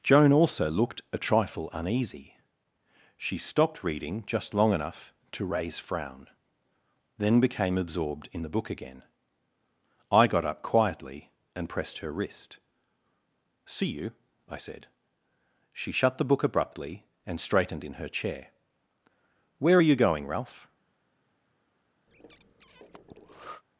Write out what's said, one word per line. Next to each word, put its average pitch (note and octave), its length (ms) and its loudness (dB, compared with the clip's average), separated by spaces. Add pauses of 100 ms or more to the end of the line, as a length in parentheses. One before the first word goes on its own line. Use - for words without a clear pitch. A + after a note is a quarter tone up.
Joan C#3+ 320 8
also D3 360 2
looked G2+ 340 -2 (100)
a - 40 -4
trifle G2 560 0
uneasy. E2+ 640 -6 (800)
She - 200 -6
stopped - 460 0
reading D#2+ 420 -4
just - 280 -4
long G#2+ 200 4
enough D#2+ 400 -6 (200)
to G#2 120 -6
raise E2+ 320 -4
frown, C#2 500 -8 (920)
then G#2+ 200 4
became G2+ 380 2
absorbed D#2+ 540 -4
in E2+ 100 -8
the D#2+ 80 -8
book G#2 220 -4
again. C2 320 -12 (1080)
I A2 140 8
got F#2 180 0
up D2+ 200 -6
quietly D#2+ 680 -2 (240)
and E2+ 140 -6
pressed - 300 -6
her D#2 120 -8
wrist. - 460 -8 (1080)
"See - 200 -4
you," F#2+ 280 -6 (360)
I D2+ 80 -12
said. - 300 -16 (840)
She - 200 -10
shut - 260 0
the D3 80 0
book C3+ 180 2
abruptly D#2+ 640 -2 (200)
and F2 140 -6
straightened F2+ 440 0
in D2 100 -12
her D2+ 160 -10
chair. D2 400 -8 (1120)
"Where F3 180 6
are E3 140 6
you C3+ 80 6
going, D#2+ 280 2
Ralph?" F#2 440 -8 (3000)